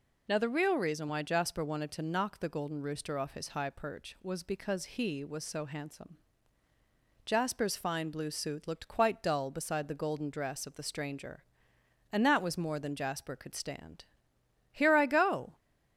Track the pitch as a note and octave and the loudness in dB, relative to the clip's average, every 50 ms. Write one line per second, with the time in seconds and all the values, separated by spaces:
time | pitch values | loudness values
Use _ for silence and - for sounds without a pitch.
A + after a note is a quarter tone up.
0 | _ _ _ _ _ - G3+ G#3 A3+ A#3 B3 D#4+ F#4 G4 F#4 C#4 F#3 D#3 D3+ D#3 | _ _ _ _ _ 0 2 2 2 2 2 4 4 4 4 4 2 2 0 0
1 | D#3+ D3 D3+ D3+ D3+ - E3+ E3+ F3 - - - D#3 D3 D#3 D3+ D3+ D3 - - | -2 -2 -2 -2 0 2 2 2 2 2 -2 -2 -2 -2 0 -2 -2 -4 -4 -6
2 | D#3 D#3+ E3+ F#3 G3 G#3+ - - - D#3+ - D#3 D3 D3 D#3 D3 C#3 C#3+ D3 C#3+ | -4 0 2 0 0 0 -2 -6 -6 -4 -2 -4 -4 -2 -4 -4 -4 -4 -4 -4
3 | - - D3+ C#3 C3+ C#3+ - - D#3 - - D3 C#3 C#3 - - - - - - | -4 -4 -2 -2 -2 -4 -6 -10 -10 -6 -4 -4 -4 -4 -4 -6 -8 -8 -8 -8
4 | - - - _ - F#3 F#3 F3 F3 - G3 - - - G3 F3+ - - - - | -12 -16 -18 _ -6 -6 -6 -6 -4 -6 -6 -4 -2 -2 -2 -2 -2 -6 -4 -2
5 | B3 G3+ D3 C#3 C#3+ D3 D3 D#3 - - - D#3 D3 C3 D3 D3+ C#3+ D3 - - | -2 -2 -2 -4 -6 -6 -6 -6 -6 -6 -6 -6 -6 -4 -6 -8 -8 -8 -12 -16
6 | - - D#3+ _ _ _ _ _ _ _ _ _ _ _ _ _ _ _ _ _ | -18 -18 -18 _ _ _ _ _ _ _ _ _ _ _ _ _ _ _ _ _
7 | _ _ _ _ _ - G#3+ A3 B3+ B3 - - A3+ G3 - - - F3 E3 D#3+ | _ _ _ _ _ 2 2 2 2 2 0 0 0 0 0 -2 -2 0 0 0
8 | D#3+ D#3 D3+ D#3 D#3 D3+ D3+ - - D#3 D3 D3+ - - E3 _ - _ - - | -2 -2 -2 -2 -4 -2 -4 -4 -4 -4 -4 -4 -4 -6 -8 _ -8 _ 2 4
9 | A3+ A3+ - - - E3+ D3+ C#3+ C3+ C3+ C#3+ E3 - - D#3+ D3+ D3 D3 D3+ C#3+ | 4 4 4 2 0 0 2 2 0 -2 -4 -6 -4 -2 -2 -2 -2 -4 -4 -2
10 | D#3+ D3+ D#3 D3+ D3+ C#3+ - D3+ C#3+ C3 C#3+ - - C#3 - - C#3+ - - - | -2 -2 0 -2 -4 -4 -4 -4 -4 -4 -4 -6 -10 -10 -10 -8 -10 -6 -4 -4
11 | D3 C#3 C#3 C#3 - - - - _ _ _ _ _ _ _ _ _ _ _ _ | -4 -4 -6 -8 -10 -12 -12 -14 _ _ _ _ _ _ _ _ _ _ _ _
12 | _ _ - G#3 A#3 C#4+ D4 A3 F3+ F3 - F#3 E3+ D#3+ D3+ D3 C#3 C#3+ C#3+ - | _ _ 2 6 6 6 6 6 4 0 0 0 0 0 -2 -2 -2 -4 -2 -2
13 | C#3 C3+ C#3 - - - C#3 - - C#3+ - - - - - - - D#2+ D#3+ - | -2 -2 -2 -4 -8 -10 -10 -10 -10 -12 -10 -8 -8 -8 -8 -10 -12 -16 -18 -20
14 | - _ _ _ _ _ _ _ _ _ _ _ _ _ _ - C#4+ D#4 D#4 D4+ | -20 _ _ _ _ _ _ _ _ _ _ _ _ _ _ 4 6 8 8 8
15 | C#4+ B3+ C#4+ D#4 F4+ G4 B3+ C#3 B2 - - _ _ _ _ _ _ _ _ | 8 6 6 6 6 6 4 0 -4 -8 -14 _ _ _ _ _ _ _ _